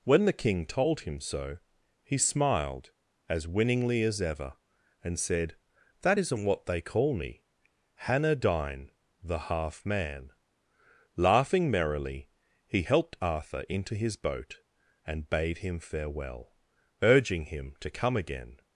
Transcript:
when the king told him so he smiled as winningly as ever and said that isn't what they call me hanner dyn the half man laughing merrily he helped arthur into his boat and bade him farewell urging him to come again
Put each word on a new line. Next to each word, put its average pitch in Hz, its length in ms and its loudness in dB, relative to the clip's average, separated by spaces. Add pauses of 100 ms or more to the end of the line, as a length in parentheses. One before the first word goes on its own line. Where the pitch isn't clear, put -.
when 165 220 6
the 190 80 4
king 90 320 0
told 135 360 -2
him 73 180 -6
so 71 400 -8 (440)
he 135 140 -2
smiled 85 760 0 (380)
as 82 180 -2
winningly 120 540 2
as 110 200 0
ever 73 360 -4 (460)
and 87 160 -4
said 85 360 -2 (460)
that 196 180 2
isn't 131 280 -2
what 101 200 0
they 87 160 -2
call 139 320 0
me 67 300 -8 (520)
hanner 151 400 0
dyn 73 560 -2 (300)
the 82 180 -4
half 80 460 -4
man 76 460 -4 (840)
laughing 131 520 6
merrily 73 600 0 (360)
he 98 180 0
helped 147 400 2
arthur 76 480 -4
into 98 260 -4
his 107 220 -2
boat 65 400 -6 (500)
and 78 220 -6
bade 82 300 0
him 87 200 -4
farewell 71 760 -8 (460)
urging 107 460 4
him 69 340 -10
to 78 80 -8
come 123 280 -2
again 67 400 -8 (200)